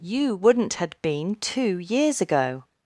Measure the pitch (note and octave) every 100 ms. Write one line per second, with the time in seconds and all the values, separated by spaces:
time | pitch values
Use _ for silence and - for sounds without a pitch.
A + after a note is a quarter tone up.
0 | E3 B3 C#4+ G3 G#3 A#3+ G#3 - E3+ -
1 | D#3+ D3 E3+ G#3+ - C4 A#3+ F3+ F3 A#3+
2 | D4+ C#4 F3 D3 C3 C3 - _